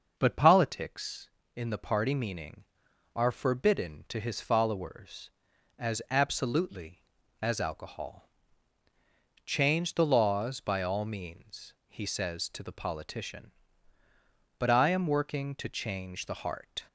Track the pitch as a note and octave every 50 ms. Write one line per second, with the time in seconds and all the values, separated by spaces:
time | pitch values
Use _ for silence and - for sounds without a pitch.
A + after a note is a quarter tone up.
0 | _ _ _ _ C3+ A#2+ - - C#3 D#3 F3+ G3 D3+ - - - - - _ -
1 | - - - - - _ _ _ _ _ _ A#2+ A#2+ A#2 A2 G2+ - - A2+ G#2
2 | A2 B2+ C#3+ C#3 B2 G2+ F#2 E2+ D2+ D2 - - - _ _ _ _ _ _ _
3 | _ _ _ A2+ A#2+ B2 A#2+ - - C3 B2+ B2+ - G#3 G3+ - F#2+ E2 D#2 D2
4 | - _ - A#2 G#2 A#2+ - - - - A#2+ A2+ A2+ A2 G#2+ F#2+ F2+ - - -
5 | - - - - - - _ _ _ _ _ _ _ _ _ - B2 A#2 A2 G#2
6 | - _ C3 C#3 C#3+ - - - C3+ A#2+ A#2+ D#3 F#3 - - F#2+ E2 D#2+ F2 _
7 | _ _ _ _ _ _ _ _ A2 A#2 A#2 - F#2+ D#2+ D#2 - - - - -
8 | D2+ - - - _ _ _ _ _ _ _ _ _ _ _ _ _ _ _ _
9 | _ _ _ _ _ _ _ _ _ - - - C#3+ C#3+ D#3 E3 F3 E3+ - -
10 | E3 D3+ C#3 A#2+ A2 G2+ G2+ G2+ A2 B2 C#3 - _ - G2 F#2+ F#2 F2+ F#2+ G#2
11 | G#2+ A2 G#2+ G2 F2+ E2 E2 F#2 - - - - - - _ _ _ _ - -
12 | G#2 - - - G2 F2 E2+ F#2 - - - - G2+ - - - - F#2 E2 D#2
13 | - - - A#2 - - - - - - _ _ _ _ _ _ _ - _ _
14 | _ _ _ _ _ _ _ _ _ _ _ _ B2 A#2+ A#2+ B2 C#3 E3 F3+ F#3
15 | F#3 D#3+ D3 D3 C#3+ - - C#3 C#3 C#3 C#3 - - - - - - A2 G2 F#2+
16 | F#2 F#2 F2+ - - - G2+ - - F2 - - - _ _ - - _